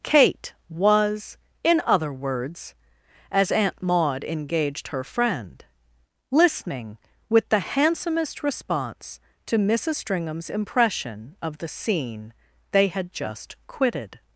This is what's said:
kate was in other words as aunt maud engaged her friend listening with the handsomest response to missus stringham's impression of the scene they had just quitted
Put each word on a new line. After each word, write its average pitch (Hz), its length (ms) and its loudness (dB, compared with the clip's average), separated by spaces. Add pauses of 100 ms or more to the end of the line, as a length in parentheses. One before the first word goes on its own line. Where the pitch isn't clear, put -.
kate - 500 4 (160)
was 208 680 0 (260)
in 330 220 4
other 156 260 2
words 135 640 -6 (580)
as 196 200 2
aunt 202 320 0
maud 165 420 0
engaged 151 640 -4
her 135 160 -4
friend 139 600 -4 (680)
listening 143 680 2 (300)
with 226 220 4
the 208 100 4
handsomest 320 840 0
response - 760 -4 (260)
to 226 120 2
missus 220 400 2
stringham's 165 560 -4
impression 160 920 -2
of 151 160 -4
the 165 100 -8
scene 117 640 -4 (420)
they 196 160 4
had 185 220 -6
just - 440 -8 (100)
quitted 156 540 -4 (160)